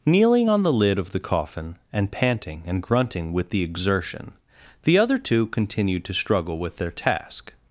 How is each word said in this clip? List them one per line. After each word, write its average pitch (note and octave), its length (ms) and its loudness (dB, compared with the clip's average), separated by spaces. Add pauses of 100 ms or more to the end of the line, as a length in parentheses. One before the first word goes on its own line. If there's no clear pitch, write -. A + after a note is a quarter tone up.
Kneeling A3+ 460 4
on G#3 160 4
the E3+ 100 2
lid G#2 240 4
of F#2 140 -4
the F#2+ 80 -4
coffin E2 580 -4 (140)
and G2+ 220 -2
panting G#2 560 -4
and F2+ 160 -2
grunting A2+ 500 -2
with F2 160 -2
the F#2+ 140 0
exertion, F2+ 720 -2 (500)
the E3+ 160 4
other A#3+ 180 2
two A2+ 300 0
continued G2+ 580 -2
to G2 80 -8
struggle F2 460 -2
with E2+ 180 -6
their E2+ 140 -4
task. - 640 -6 (180)